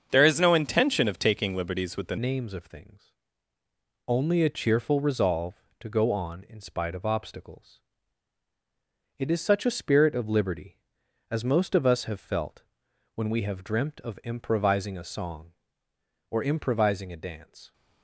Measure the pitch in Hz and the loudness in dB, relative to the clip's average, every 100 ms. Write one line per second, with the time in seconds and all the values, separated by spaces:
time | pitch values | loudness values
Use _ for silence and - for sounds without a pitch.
0 | _ 131 151 143 175 170 147 - 277 - | _ 6 6 6 4 4 2 2 2 2
1 | 117 95 110 104 101 92 90 92 90 - | 0 2 0 2 -2 -2 -2 -2 -4 -6
2 | 92 92 123 135 113 95 - 76 - 101 | -6 -4 -2 -4 -6 -10 -12 -20 -20 -20
3 | _ _ _ _ _ _ _ _ _ _ | _ _ _ _ _ _ _ _ _ _
4 | - 123 156 175 156 - 117 113 - 143 | -2 -2 2 2 0 0 2 2 2 0
5 | 143 131 98 82 85 - _ _ 110 110 | 0 0 0 0 -4 -10 _ _ -4 0
6 | 117 101 87 92 - 110 - - 85 87 | 2 0 -4 -10 -16 -18 -10 -6 -4 -4
7 | 101 110 - - - - _ _ _ _ | -2 -2 -4 -16 -16 -20 _ _ _ _
8 | _ _ _ _ _ _ _ _ _ _ | _ _ _ _ _ _ _ _ _ _
9 | _ _ 139 165 - 202 254 - - 139 | _ _ -4 -2 2 2 2 -4 2 4
10 | 151 123 107 107 95 90 - _ _ _ | 4 2 2 2 2 -4 -10 _ _ _
11 | _ _ _ 113 120 147 190 180 127 123 | _ _ _ -4 2 2 2 2 4 2
12 | - 101 - 92 76 _ _ _ _ _ | 0 -8 -4 -4 -4 _ _ _ _ _
13 | _ - 110 113 101 95 95 110 147 - | _ -4 -2 -2 -2 -6 -2 -2 -2 -6
14 | 117 101 120 117 - 110 98 101 98 92 | -10 -8 -8 -8 -2 2 4 2 -2 -10
15 | 87 - 87 80 85 _ _ _ _ _ | -10 -8 -6 -8 -14 _ _ _ _ _
16 | _ _ _ 110 139 151 - 110 107 95 | _ _ _ -4 -2 -2 -2 2 2 0
17 | 95 82 87 78 76 - - _ _ _ | -6 -8 -10 -10 -18 -20 -20 _ _ _